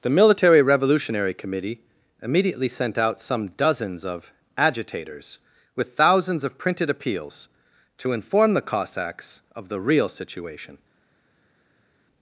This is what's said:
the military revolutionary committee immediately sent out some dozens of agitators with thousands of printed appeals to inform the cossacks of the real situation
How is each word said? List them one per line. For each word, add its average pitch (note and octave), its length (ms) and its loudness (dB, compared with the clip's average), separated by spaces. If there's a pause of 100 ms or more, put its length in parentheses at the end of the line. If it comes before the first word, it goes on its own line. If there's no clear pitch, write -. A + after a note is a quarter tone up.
the B2+ 60 -2
military F3 540 6
revolutionary C3 720 2
committee F#2+ 440 -6 (440)
immediately C3+ 440 0
sent A#2+ 300 -4
out A2+ 240 0
some A2 280 -4
dozens G#2+ 540 -2
of F2+ 300 -8 (240)
agitators F#2+ 800 -4 (380)
with - 200 -6
thousands F3 480 2
of - 140 -6
printed F3 320 -2
appeals F#2 600 -6 (500)
to B2+ 120 -4
inform G3 440 2
the C#3 80 0
cossacks - 760 -6 (140)
of F#2+ 140 -14
the G2+ 100 -6
real A#2 300 2
situation E2 680 -12 (1400)